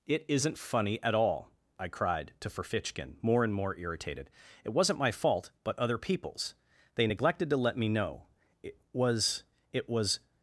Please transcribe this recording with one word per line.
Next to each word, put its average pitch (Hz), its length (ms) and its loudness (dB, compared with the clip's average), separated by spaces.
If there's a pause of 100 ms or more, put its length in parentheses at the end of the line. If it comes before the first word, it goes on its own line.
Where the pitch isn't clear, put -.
"It 151 220 0
isn't 147 300 2
funny 107 460 0
at 110 120 2
all!" 101 360 2 (260)
I 92 100 -8
cried 85 540 -2
to 107 80 -6
Ferfitchkin, - 720 -6
more 117 220 4
and 110 100 0
more 98 240 -4
irritated. 80 520 -8 (340)
"It - 60 -6
wasn't 160 300 2
my 135 120 2
fault, 107 400 0 (120)
but - 160 -4
other 120 180 0
people's. - 580 -4 (400)
They 117 120 4
neglected 147 460 0
to 143 60 4
let 120 200 0
me 110 120 2
know. 95 380 -2 (360)
It - 160 -14 (140)
was... 120 500 2 (300)
it - 160 -4
was 113 300 0 (240)